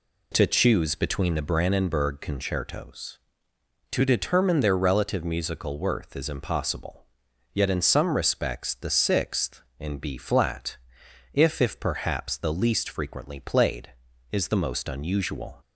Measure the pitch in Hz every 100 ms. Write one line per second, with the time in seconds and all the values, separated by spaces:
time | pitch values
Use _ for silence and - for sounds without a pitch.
0 | _ _ _ - 98 - 123 104 80 -
1 | - - 90 80 76 80 90 98 92 78
2 | 71 71 - 71 - 71 - 53 53 -
3 | - - _ _ _ _ _ _ _ -
4 | 127 117 - 180 190 165 107 95 92 98
5 | 104 92 82 82 82 80 76 73 92 64
6 | - 69 69 69 - 80 - 64 - -
7 | _ _ _ _ _ 98 98 92 87 147
8 | 180 120 - - 69 60 - - 80 -
9 | - 160 - - - - _ _ 78 71
10 | 73 64 - 127 78 58 - - - -
11 | - - - - 156 - 117 - 87 76
12 | - 71 - - 80 82 117 113 - -
13 | 73 - 62 71 - 127 104 - - -
14 | - _ _ 104 - 104 76 65 - 67
15 | 78 98 92 67 55 - _